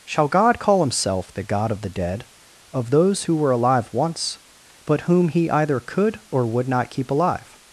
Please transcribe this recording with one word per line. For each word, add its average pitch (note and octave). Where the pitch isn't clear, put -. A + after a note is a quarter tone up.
Shall D3+
God A3+
call G3
himself F#2+
the G2
God G#2
of G2+
the G#2
dead, F2+
of A#2+
those F3+
who E3+
were D3
alive B2
once, D3+
but D3
whom F3
he E3
either D3
could G#3+
or B2+
would B2
not B2
keep C3
alive? D3